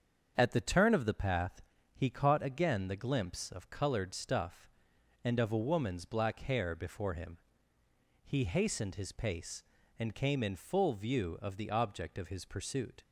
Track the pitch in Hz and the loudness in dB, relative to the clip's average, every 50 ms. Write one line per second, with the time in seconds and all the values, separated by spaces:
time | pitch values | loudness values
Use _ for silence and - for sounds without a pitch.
0 | _ _ _ _ _ _ _ - 123 - - 120 - - - 175 202 233 233 156 | _ _ _ _ _ _ _ 4 4 6 4 0 0 4 4 6 6 6 6 4
1 | 120 104 98 - - 98 90 85 90 90 - - - _ _ _ _ _ _ - | 4 0 0 0 0 2 2 2 2 -2 -4 -12 -20 _ _ _ _ _ _ -2
2 | 135 127 - - 139 143 147 151 - 143 127 139 175 170 123 98 95 92 98 98 | -2 -2 0 2 4 4 4 4 2 -4 -2 0 2 2 2 0 0 -2 -4 -4
3 | - 120 143 123 92 87 - - - - - 90 - _ - - 143 147 131 104 | -2 0 0 0 0 -2 -4 -8 -10 -8 -10 -12 -12 _ -4 -2 0 2 2 0
4 | 95 92 - - - - 131 113 87 85 - - - - _ _ _ _ _ _ | -2 -2 -6 -10 -4 -2 0 0 0 -2 -8 -16 -20 -20 _ _ _ _ _ _
5 | _ _ _ _ - 120 120 120 117 101 113 110 110 131 170 170 131 98 90 87 | _ _ _ _ -2 0 2 2 2 2 2 0 2 2 2 2 2 0 -2 -4
6 | 85 - - 110 110 110 107 - - - 135 120 92 87 82 80 - 82 - - | -6 -4 0 2 2 2 0 -2 -4 -2 0 0 0 -2 -2 -4 -6 -8 -6 -4
7 | 104 98 87 85 85 85 85 - _ _ _ _ _ _ _ _ _ _ _ _ | -4 -2 -2 -4 -6 -8 -10 -16 _ _ _ _ _ _ _ _ _ _ _ _
8 | _ _ _ _ _ - - 139 123 90 - 175 214 214 - - 110 98 87 - | _ _ _ _ _ -2 0 0 0 2 2 0 0 0 0 -2 -4 -4 -4 -6
9 | 95 - - - - 110 87 82 - - - - _ _ _ _ _ _ _ - | -8 -8 -6 -4 -2 -2 -2 -4 -6 -10 -12 -12 _ _ _ _ _ _ _ -6
10 | 113 113 101 - 135 139 147 135 113 101 95 - - - - 190 196 165 117 95 | -6 -6 -2 -2 0 0 2 2 0 -2 -2 -4 -6 0 2 2 2 2 0 -2
11 | 104 117 139 127 95 85 80 - - 101 95 95 107 - 104 113 120 104 - - | -2 0 0 0 0 0 -4 -4 -6 -8 -6 -6 -4 0 2 0 0 0 -2 -8
12 | 87 82 _ 101 90 - 98 92 - - - 101 - - - 135 113 - - - | -8 -6 _ -8 -6 -6 -6 -8 -8 -6 -8 -6 -6 -4 -4 -4 -4 -4 -10 -18
13 | - _ | -20 _